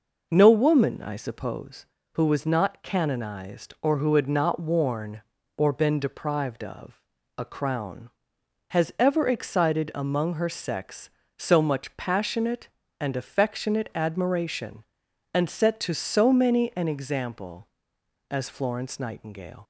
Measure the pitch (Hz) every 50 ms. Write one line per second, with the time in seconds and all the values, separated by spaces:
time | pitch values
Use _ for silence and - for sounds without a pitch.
0 | _ _ _ _ _ _ 165 180 202 220 233 208 240 302 330 277 196 123 - -
1 | - 98 104 113 - 135 120 - - 123 117 110 - - - - - _ _ _
2 | _ _ _ - 160 156 151 143 - 160 160 160 185 202 - _ - - - 185
3 | 165 147 135 120 113 107 104 98 92 95 101 104 - - - _ - 151 151 139
4 | 143 151 151 151 135 135 147 147 147 170 - - 165 156 170 170 151 131 120 110
5 | 107 107 104 107 _ _ _ _ _ _ _ - 147 147 135 - 156 151 151 147
6 | 143 135 _ - - 151 147 147 143 131 117 - 110 98 - - - - - _
7 | _ _ _ _ _ _ _ - 123 _ - - 143 135 131 120 107 95 85 -
8 | 113 120 _ _ _ _ _ _ _ _ _ _ _ _ - 180 165 - - -
9 | 240 277 277 320 294 247 254 - - - - 190 170 160 156 160 156 151 - 139
10 | 139 139 139 147 156 175 170 151 170 170 - - - - 117 95 - - - -
11 | - - _ _ _ _ _ - - - 180 160 156 151 139 131 - - _ -
12 | - - 180 202 214 - - 226 226 233 240 - - _ _ _ _ _ _ _
13 | 147 139 123 127 - - - - 208 214 - - - 214 214 220 220 - _ 165
14 | 160 160 160 185 180 180 180 175 170 165 - - 123 - - 110 - _ _ _
15 | _ _ _ _ _ _ - 180 180 - - - 220 220 220 - - - 160 -
16 | - - - 208 214 254 262 254 254 247 240 240 240 226 _ 185 170 160 151 135
17 | 139 127 147 135 127 120 110 - 98 90 82 85 - _ _ _ _ _ _ _
18 | _ _ _ _ _ _ 139 139 131 - - - 139 123 120 123 127 127 - -
19 | 131 113 107 - - 110 98 92 90 85 90 92 107